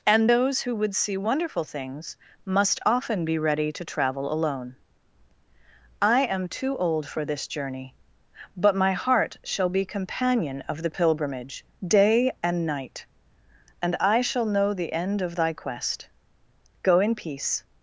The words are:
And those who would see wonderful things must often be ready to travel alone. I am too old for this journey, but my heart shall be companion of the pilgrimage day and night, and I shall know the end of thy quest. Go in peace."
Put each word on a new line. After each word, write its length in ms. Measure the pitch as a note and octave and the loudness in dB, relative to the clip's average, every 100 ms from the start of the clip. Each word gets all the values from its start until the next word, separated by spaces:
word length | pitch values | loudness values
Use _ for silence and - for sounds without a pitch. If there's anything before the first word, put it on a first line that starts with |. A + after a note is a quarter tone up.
| - | 4
And 240 | A3 A3 | 4 6
those 320 | A#3+ C4 C4 | 4 2 0
who 160 | B3 A3 | -4 -2
would 180 | G#3 | -2
see 220 | G3 - F#3+ | -2 -4 -2
wonderful 480 | G3+ C#4+ E4 F3+ | 0 -2 -2 -4
things 500 | D#3 D3 C3 C#3 E3 - - - | -4 -6 -8 -8 -12 -16 -20 -14
must 340 | - F#3+ G3+ - | 0 2 2 0
often 400 | - B3 - G3+ | 2 0 0 -2
be 120 | D#3+ D#3+ | 0 2
ready 360 | D#3 D3+ D3+ | 2 2 0
to 100 | - | -4
travel 480 | E3+ - C3 C3+ C#3 | -8 0 0 0 -2
alone. 460 | D#3 D#3+ C3+ B2 B2+ _ _ _ _ _ _ _ - - - - _ | 0 -2 -2 -8 -14 _ _ _ _ _ _ _ -20 -20 -20 -20 _
I 200 | G#3 A#3+ | 2 2
am 260 | C#4 F#3+ F3+ | 2 -2 -4
too 300 | - C4 C#4 | -4 -4 0
old 300 | F3 D#3 D3 | 0 0 -2
for 180 | - | -4
this 220 | D3 D3 - | -4 -4 -6
journey, 460 | D3+ C#3 C3 C3 _ _ _ _ - - | -6 -6 -6 -10 _ _ _ _ -20 -16
but 200 | - G3+ F#3+ | 2 2 4
my 160 | F#3+ | 2
heart 440 | F#3 - A#3+ E3 - | 2 2 2 2 -4
shall 260 | - - F3+ | -8 -2 0
be 160 | F#3 | 0
companion 760 | G3 G3+ F#3+ - B3+ B3 D3+ C3+ - | -2 -4 -6 -2 0 2 0 -4 -6
of 140 | D3+ | -4
the 80 | D#3+ | -4
pilgrimage 760 | - E3+ D3+ C#3+ C3 C3 - _ _ | 2 2 2 -2 -4 -8 -14 _ _
day 460 | F3 G#3 G3+ A3+ B3+ - | 4 6 6 4 2 0
and 240 | F3 F3 | -2 0
night, 400 | E3 C#3 C3+ - - _ _ _ _ - _ _ | 0 -2 -6 -14 -18 _ _ _ _ -20 _ _
and 160 | F3 F3 | -2 0
I 240 | G3 A3+ | 2 2
shall 240 | B3 B3 | 2 -2
know 280 | A3 G3+ G3+ | 0 2 0
the 200 | F#3+ E3+ | 0 -2
end 280 | E3 F#3 G3+ | -2 -2 -2
of 140 | F3+ | -2
thy 180 | E3+ E3 | 0 -2
quest. 540 | D#3+ C#3 A#2+ - - - _ _ _ _ _ _ _ | -2 -8 -6 -6 -8 -12 _ _ _ _ _ _ _
Go 180 | - F3+ | 4 4
in 140 | G#3+ | 4
peace." 500 | A3+ E3 C#3 - - _ _ | 0 -4 -6 -6 -6 _ _